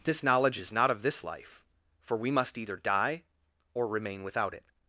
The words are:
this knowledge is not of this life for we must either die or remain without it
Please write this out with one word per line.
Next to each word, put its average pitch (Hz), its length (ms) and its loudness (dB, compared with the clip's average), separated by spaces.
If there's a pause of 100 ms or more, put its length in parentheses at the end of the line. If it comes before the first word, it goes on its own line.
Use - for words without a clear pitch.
this 156 200 0
knowledge 127 340 4
is 92 140 -10
not 117 180 4
of 110 140 -2
this 139 200 -2
life 80 400 -12 (360)
for - 180 -2
we 120 140 -2
must 131 260 0
either 104 180 -8
die 104 500 0 (500)
or 120 120 0
remain 104 380 -4
without 98 300 -2
it - 100 -18 (240)